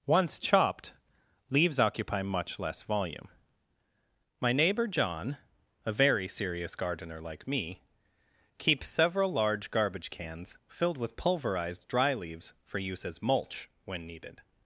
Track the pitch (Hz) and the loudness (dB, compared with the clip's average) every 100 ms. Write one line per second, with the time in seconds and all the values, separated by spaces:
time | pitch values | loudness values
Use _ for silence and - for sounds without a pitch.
0 | - 170 175 - - 196 123 - - - | 4 4 4 -2 4 6 6 0 -12 -18
1 | _ _ _ _ _ 135 170 131 110 - | _ _ _ _ _ 2 2 4 4 4
2 | 104 101 98 95 85 - 85 - - 104 | -2 0 0 -2 -2 -4 -4 -4 -2 0
3 | 90 - - - _ _ _ _ _ _ | 0 -6 -14 -20 _ _ _ _ _ _
4 | _ _ _ _ 123 127 165 208 233 170 | _ _ _ _ 2 4 4 2 0 0
5 | 101 80 104 143 _ _ _ _ - 107 | 0 0 -4 -8 _ _ _ _ -4 4
6 | 139 113 92 - 95 87 85 - 90 87 | 4 4 -2 -2 -2 -2 -4 -4 -4 -2
7 | 85 80 80 80 - 139 82 - _ _ | -6 -8 -8 -8 -4 -4 -4 -10 _ _
8 | _ _ _ _ _ _ - 147 - - | _ _ _ _ _ _ 0 0 -2 2
9 | 170 185 196 143 107 107 - 113 104 95 | 2 4 2 2 2 0 0 0 0 -2
10 | - - 85 80 87 - _ - 175 147 | -10 -10 -10 -8 -10 -12 _ -4 -2 -2
11 | 117 - 175 175 123 92 85 90 - 123 | -6 0 0 0 0 0 -2 -6 -2 2
12 | 139 127 85 82 - _ _ 101 95 92 | 2 0 -6 -8 -12 _ _ -4 -4 -4
13 | 90 82 113 131 - - - _ - 90 | -6 -4 0 0 0 -10 -12 _ -10 -8
14 | 82 82 - - _ _ | -8 -12 -14 -18 _ _